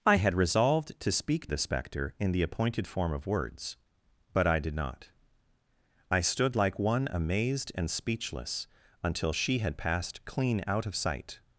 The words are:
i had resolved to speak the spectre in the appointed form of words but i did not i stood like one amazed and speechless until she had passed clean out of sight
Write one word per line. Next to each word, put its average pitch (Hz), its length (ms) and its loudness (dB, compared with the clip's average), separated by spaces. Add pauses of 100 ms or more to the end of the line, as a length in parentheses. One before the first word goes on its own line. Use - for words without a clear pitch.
i 208 100 8
had 101 180 4
resolved 117 640 2
to - 120 0
speak - 360 0
the 71 100 -2
spectre 69 640 -4
in 95 120 2
the 90 100 2
appointed 107 440 0
form 85 280 -2
of 71 120 -6
words 95 520 -4 (560)
but 90 120 4
i 80 140 4
did 76 140 -4
not 73 360 -6 (1000)
i 92 100 4
stood 127 340 0
like 98 240 2
one 117 320 2
amazed 104 640 0
and 85 160 -2
speechless - 760 -6 (360)
until 85 300 0
she 127 260 0
had 87 180 -2
passed - 480 -4
clean 123 420 0
out 107 200 -2
of 95 80 -6
sight - 440 -4 (200)